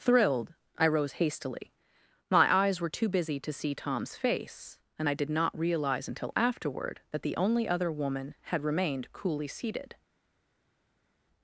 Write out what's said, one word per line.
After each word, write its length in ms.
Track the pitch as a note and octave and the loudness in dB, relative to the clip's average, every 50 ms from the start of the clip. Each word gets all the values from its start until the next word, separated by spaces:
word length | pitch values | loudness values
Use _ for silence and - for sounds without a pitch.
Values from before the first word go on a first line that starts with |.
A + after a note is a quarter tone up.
Thrilled, 540 | - - A#3+ B3 A3 D3+ C3+ B2 A2+ - - _ _ _ _ - | 6 6 6 6 6 6 4 0 -2 -4 -10 _ _ _ _ 2
I 80 | D#3+ | 4
rose 340 | D#3+ D3+ D3+ D3 C#3 - - | 4 4 4 0 0 0 0
hastily. 500 | E3+ D#3 - - - C3 - - - - _ _ _ _ _ _ _ _ _ _ _ _ | 0 0 0 -4 -6 -6 -6 -6 -10 -14 _ _ _ _ _ _ _ _ _ _ _ _
My 200 | F#3+ E3+ D3 - | 6 6 6 6
eyes 300 | E3+ F#3+ G3 G3+ F#3+ E3 | 6 4 4 2 2 0
were 80 | E3+ E3 | -2 -4
too 180 | - - A3+ | -2 -2 -2
busy 320 | G#3 F3 F#3 E3 D#3+ D3 C#3 | 2 2 0 0 0 -4 -4
to 140 | - - C#3+ | -4 -6 -6
see 220 | - - D3 C#3+ | -2 -4 -4 -4
Tom's 400 | - - D3 C3+ A#2+ A2 - - | -2 -2 -2 0 0 -2 -4 -4
face, 640 | - - B3 G3 - - - - - - - - _ _ _ _ | -2 0 0 0 0 -4 -10 -14 -16 -18 -18 -20 _ _ _ _
and 100 | - D#3 | -2 -2
I 60 | D3+ | -2
did 160 | C#3+ C#3+ C#3+ D3 | 0 0 -2 -2
not 300 | D3+ D#3 E3 D#3 - D3+ | 0 0 0 0 0 -2
realize 500 | E3 E3+ E3+ D3+ D3 C#3 C3 B2+ C#3+ - | -2 0 0 0 0 0 -2 -2 -4 -8
until 240 | B2 - C3+ B2 - - | -8 -6 -8 -4 0 0
afterward 640 | A3+ B3 A#3+ - - D3 C3 - - - - - _ _ | 0 0 0 -2 -4 -4 -4 -2 -6 -6 -8 -10 _ _
that 120 | - D#3 | -6 -4
the 140 | - D3+ - | -4 -2 0
only 320 | - F3+ G#3+ A#3 A#3 A3+ - | 0 2 2 2 0 2 0
other 240 | F3 E3+ F3+ E3+ | 0 0 0 -2
woman 420 | D#3 D3 C#3+ C#3 C3+ C3+ C3+ C#3+ D3+ _ _ | 0 -2 -2 -2 -2 -4 -6 -8 -12 _ _
had 200 | - - D3 C#3+ | -4 -4 -2 0
remained 480 | D3+ D3+ F3 F#3+ D#3 C#3 C3 B2 - | 0 0 2 0 0 -2 -4 -6 -8
coolly 340 | - - - F#3 D3+ D3 D3+ | -14 -4 -4 -2 -2 -2 -4
seated. 500 | C#3 - - - A2+ - - - - - _ _ _ _ _ _ _ _ _ _ _ _ _ _ _ _ _ _ _ _ _ _ _ _ _ _ _ _ _ | -6 -8 -6 -6 -6 -6 -6 -8 -10 -16 _ _ _ _ _ _ _ _ _ _ _ _ _ _ _ _ _ _ _ _ _ _ _ _ _ _ _ _ _